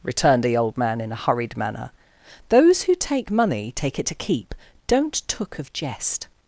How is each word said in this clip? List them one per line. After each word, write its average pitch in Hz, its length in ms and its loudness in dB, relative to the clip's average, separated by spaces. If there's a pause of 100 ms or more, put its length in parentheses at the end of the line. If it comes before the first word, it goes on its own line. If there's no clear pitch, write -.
returned 123 400 4
the 120 140 2
old 117 200 0
man 117 220 0
in 110 120 -6
a 113 40 -6
hurried 120 400 -2
manner. 107 360 -6 (580)
'Those 330 340 6
who 359 120 2
take 277 360 -4
money, 156 420 0
take - 280 -4
it 127 80 -4
to 160 80 -8
keep. - 400 -4 (320)
Don't 285 260 2 (140)
took - 320 -6
of 143 140 -12
jest. - 540 -6 (200)